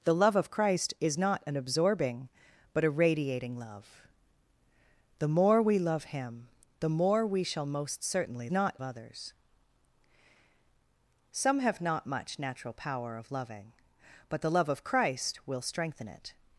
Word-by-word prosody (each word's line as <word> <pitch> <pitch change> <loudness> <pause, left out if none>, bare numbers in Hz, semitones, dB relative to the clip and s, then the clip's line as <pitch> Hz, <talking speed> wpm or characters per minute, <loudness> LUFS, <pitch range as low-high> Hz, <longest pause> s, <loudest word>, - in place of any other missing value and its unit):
The 165 - +4
love 205 +4 +6
of 190 - +3
Christ 200 -5 +2
is 155 -1 +1
not 195 +1 +1
an 145 -1 -5
absorbing, 130 - +1 0.4
but 155 - +1
a 160 - +6
radiating 140 -6 +1
love. 105 -3 -15 1.1
The 150 - 0
more 190 +8 +6
we 215 -2 +4
love 165 -5 -1
Him, 120 -4 -9 0.3
the 160 - 0
more 195 +8 +3
we 195 -3 0
shall 155 -4 -3
most 145 -1 -4
certainly 120 -10 -2
not 195 0 +1
others. 125 -4 -10 2.0
Some 270 +1 +3
have 225 -8 +1
not 165 -4 -2
much 135 +2 -6
natural 130 -4 -7
power 120 -5 -6
of 115 +3 -14
loving, 115 -4 -8 0.6
but 155 - -4
the 160 - 0
love 175 -2 +3
of 140 -1 -2
Christ 230 - +1
will 130 -2 -5
strengthen 155 -5 -5
it. - - -14
155 Hz, 150 wpm, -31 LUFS, 130-180 Hz, 2.0 s, love